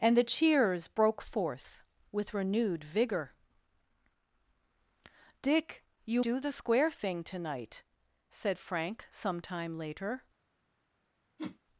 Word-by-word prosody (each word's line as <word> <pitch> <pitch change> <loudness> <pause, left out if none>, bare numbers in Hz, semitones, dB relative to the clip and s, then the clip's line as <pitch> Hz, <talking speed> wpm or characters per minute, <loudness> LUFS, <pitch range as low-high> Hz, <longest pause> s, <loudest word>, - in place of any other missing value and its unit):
And 230 +1 +7
the 240 - +9
cheers 240 - +5
broke 220 0 +3
forth - - -5 0.3
with 210 0 -3
renewed 195 -4 0
vigor. 215 +11 0 2.1
"Dick, 310 +3 +1 0.2
you 240 +2 +2
do 245 +2 +1
the 290 +1 -2
square 270 +3 +3
thing 190 - -4
tonight," 155 - -7 0.4
said 195 -4 -2
Frank 175 +4 -4
some 185 -4 -3
time 170 -2 -6
later. 195 +11 -6
210 Hz, 100 wpm, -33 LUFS, 175-240 Hz, 2.1 s, the